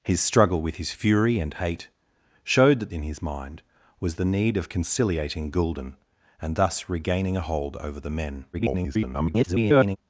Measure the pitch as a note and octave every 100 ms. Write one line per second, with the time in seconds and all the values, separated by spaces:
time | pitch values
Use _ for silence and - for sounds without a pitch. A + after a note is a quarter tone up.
0 | - F2 - A#2+ G2+ F2 D#2+ - E2+ -
1 | G#2+ G#2 A2+ A2+ D#2 - F2 E2+ - _
2 | _ _ _ _ - - C3+ C3 G2+ E2
3 | D2+ D2 D#2+ C#2+ C2+ D#2 _ _ _ _
4 | F2+ D#2+ F#2 G2+ A2 G2+ F2 F#2 E2 -
5 | A2+ E2 D2 D#2+ D2+ E2+ E2 D2 C2 C#2
6 | _ _ _ _ D#2+ E2+ F#2 - - F2
7 | D#2+ F#2 F#2+ F#2 D#2+ D#2 C#2+ - D2 C#2+
8 | D2+ D#2 D2+ C#2 C2 E2+ F2+ F2+ E2 G#2+
9 | C2 B1+ D#2+ G2+ C3 F#2 G#2+ C#3+ G2+ G2